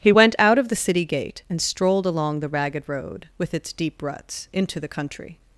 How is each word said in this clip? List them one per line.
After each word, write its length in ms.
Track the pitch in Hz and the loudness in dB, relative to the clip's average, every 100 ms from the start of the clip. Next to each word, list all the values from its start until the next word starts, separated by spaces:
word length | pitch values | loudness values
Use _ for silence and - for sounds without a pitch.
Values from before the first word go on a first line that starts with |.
He 100 | 214 | 8
went 280 | 208 226 - | 8 6 6
out 200 | 208 240 | 4 4
of 100 | 240 | 2
the 80 | 214 | -2
city 280 | - 175 | 0 0
gate 380 | 165 143 - - _ | 0 -4 -6 -12 _
and 120 | 165 | -6
strolled 460 | - - 185 196 185 | -4 0 2 2 0
along 320 | 165 151 151 | -2 -2 -2
the 80 | 147 | -4
ragged 380 | 147 143 147 - | -4 -4 -6 -8
road, 400 | 139 - - - _ | -8 -8 -14 -16 _
with 160 | 175 | -4
its 200 | 165 - | -4 -8
deep 280 | - 160 - | -6 -6 -4
ruts, 460 | 143 - - - - | -10 -10 -14 -16 -8
into 260 | 190 190 160 | -4 -4 -6
the 80 | 151 | -8
country. 520 | - 147 - - 170 _ | -8 -8 -10 -16 -20 _